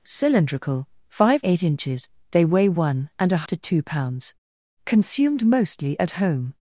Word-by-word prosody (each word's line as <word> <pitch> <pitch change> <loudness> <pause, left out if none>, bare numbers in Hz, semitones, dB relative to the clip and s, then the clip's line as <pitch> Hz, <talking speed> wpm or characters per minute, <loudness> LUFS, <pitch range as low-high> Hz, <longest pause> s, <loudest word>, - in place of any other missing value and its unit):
Cylindrical, 145 - +1 0.2
five 260 +7 +3
eight 180 -1 +1
inches, 140 -5 -2 0.2
they 175 -1 +5
weigh 185 +4 +4
one 150 -7 -1
and 185 -1 +1
a 170 -3 -1
to 185 - -3
two 160 -2 -1
pounds. 130 -4 -5 0.5
Consumed 275 +4 +2
mostly 195 - 0
at 175 - -1
home. 145 -9 -2
170 Hz, 140 wpm, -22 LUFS, 140-200 Hz, 0.5 s, they